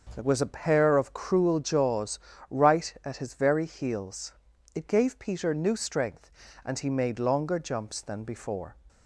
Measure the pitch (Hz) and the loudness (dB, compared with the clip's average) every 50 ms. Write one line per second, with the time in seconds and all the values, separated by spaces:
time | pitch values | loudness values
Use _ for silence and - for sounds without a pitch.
0 | _ - - - 117 135 139 127 139 - - - - 170 156 151 151 151 147 139 | _ -14 -12 -4 0 0 2 2 0 -4 -6 -6 0 2 4 6 6 6 6 4
1 | 127 - - - - - 196 185 180 175 165 160 139 - 160 147 139 127 117 107 | 2 0 -10 -14 -4 0 2 2 4 4 2 0 0 0 2 2 2 2 2 -2
2 | 107 104 - - - - - - - _ - 135 147 151 156 170 165 - - - | -4 -6 -8 -14 -14 -20 -20 -20 -16 _ 2 6 6 6 6 6 0 -8 -14 -10
3 | _ 139 127 - 143 123 - _ 139 139 147 156 165 160 - - 147 127 117 104 | _ -10 -8 -8 -10 -12 -2 _ 2 4 4 2 0 -4 -6 -6 -4 -2 -2 -4
4 | 98 95 95 - - - _ _ _ _ _ _ _ _ _ 165 160 - 208 214 | -6 -8 -12 -12 -14 -14 _ _ _ _ _ _ _ _ _ -10 -4 0 2 2
5 | 247 262 - _ - - 190 170 - 170 151 151 160 202 226 220 - - - 156 | 2 0 -4 _ -8 -6 -6 -2 -2 -2 -2 0 -2 -2 -2 -2 -6 -4 -2 -2
6 | 127 107 - - - _ _ - - - - - _ - 131 - - 139 135 131 | -2 -2 -6 -12 -20 _ _ -20 -20 -20 -20 -12 _ -8 -8 -4 -4 -2 0 0
7 | 127 123 113 117 120 123 135 143 151 156 180 170 156 - 135 113 107 104 - - | 0 -2 -2 0 0 0 2 0 0 -2 -4 -4 -4 -4 -6 -6 -6 -8 -12 -12
8 | - - 104 104 110 117 117 - - 117 104 92 85 78 - - _ - _ _ | -10 -10 -10 -8 -8 -10 -10 -10 -8 -8 -6 -6 -8 -12 -16 -20 _ -20 _ _
9 | _ | _